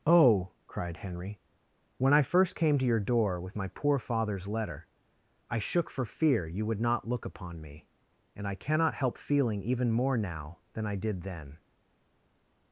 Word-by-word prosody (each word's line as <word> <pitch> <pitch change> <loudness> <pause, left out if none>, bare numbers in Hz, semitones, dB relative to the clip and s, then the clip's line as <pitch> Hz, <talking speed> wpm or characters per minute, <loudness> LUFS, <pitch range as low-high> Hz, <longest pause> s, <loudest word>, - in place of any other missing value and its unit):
"Oh!" 120 - +6
cried 85 -2 -5
Henry, 90 +2 -7 0.6
"when 135 +2 +4
I 150 0 +7
first 180 +6 +3
came 150 -4 +3
to 130 - +1
your 115 -2 +3
door 105 -4 +1
with 90 +2 -9
my 95 -2 -2
poor 145 +7 +1
father's 110 -6 -2
letter, 100 -8 -4 0.6
I 120 - -1
shook 170 +11 0
for 130 - -2
fear 125 - +2
you 95 +7 -3
would 110 -1 -2
not 120 0 +1
look 120 +1 -2
upon 85 -3 -9
me; 75 0 -14 0.5
and 100 0 -5
I 100 - -2
cannot 155 +9 +1
help 130 -4 -1
feeling 125 -8 +1
even 125 +2 0
more 125 +3 +2
now 85 -6 -5
than 110 -1 -3
I 105 - -2
did 100 -2 -3
then." 80 -5 -9
110 Hz, 175 wpm, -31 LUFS, 95-130 Hz, 0.6 s, I